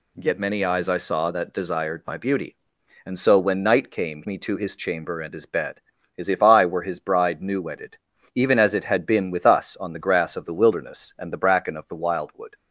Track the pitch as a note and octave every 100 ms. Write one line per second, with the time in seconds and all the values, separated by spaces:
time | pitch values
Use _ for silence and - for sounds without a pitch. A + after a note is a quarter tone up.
0 | _ - A2 F#2+ G2+ G#2 F#2 F2+ F2+ F2+
1 | - D#2+ E2+ F2 F2 - E2+ E2 D#2 E2
2 | - D#2+ A#2+ C#3 - _ _ _ _ _
3 | - F#2 - G2+ F#2 F#2+ G2+ B2+ B2 -
4 | E2+ D2+ G#2 F#2+ - G2 G2+ - - D#2+
5 | D#2+ E2 D#2 D#2+ D2 E2+ D2 - _ _
6 | _ - F2 F#2 G#2+ A2 F2+ F2 F2+ E2+
7 | - F#2 F2 D#2 F#2+ G2 E2 D2 D2 _
8 | _ _ _ B2+ C3 B2 G#2 G2 - G2
9 | D#2+ G#2+ F#2 F2 A#2+ E2+ - - F#2 D#2+
10 | F#2 F#2 E2 - - E2+ A2+ F2 B1 -
11 | - - F2 E2 F#2+ F#2 F2+ D#2+ - E2
12 | E2+ E2 D2+ - - _ _